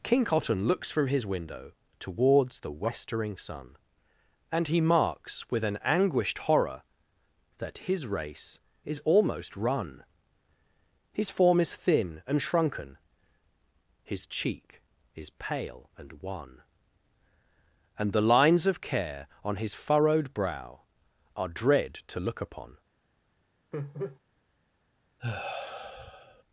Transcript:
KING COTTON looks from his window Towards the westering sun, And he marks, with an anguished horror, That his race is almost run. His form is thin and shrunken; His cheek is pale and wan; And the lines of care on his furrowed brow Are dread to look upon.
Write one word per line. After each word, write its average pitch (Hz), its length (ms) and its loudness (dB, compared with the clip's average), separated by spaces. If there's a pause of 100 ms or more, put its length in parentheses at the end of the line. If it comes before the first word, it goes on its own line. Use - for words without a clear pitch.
KING 254 220 4
COTTON 110 420 0
looks - 240 0
from 147 180 0
his 127 180 -2
window 78 460 -6 (280)
Towards 127 600 4
the 76 100 -6
westering 107 640 -4
sun, 69 400 -12 (720)
And 165 180 0
he 165 120 2
marks, 160 720 0
with 113 140 0
an 101 200 -2
anguished 151 560 2
horror, 87 440 0 (760)
That - 220 -10
his 175 280 -4
race 78 520 -6 (260)
is 143 180 -6
almost 151 520 2
run. 104 480 -2 (1080)
His 214 180 -2
form 175 300 6
is 170 160 2
thin 95 500 0
and 143 160 2
shrunken; 139 560 -2 (1040)
His - 220 -6
cheek - 560 -6 (340)
is 78 160 -12
pale 78 680 -8
and 71 240 -14
wan; 78 400 -10 (1400)
And 104 160 0
the 107 80 4
lines 147 440 6
of 190 140 0
care 76 480 -4 (160)
on 104 140 -2
his 107 160 -4
furrowed 151 580 2
brow 69 520 -4 (520)
Are 92 140 -2
dread 110 460 2 (120)
to 90 140 -6
look - 180 -4
upon. - 380 -10 (3750)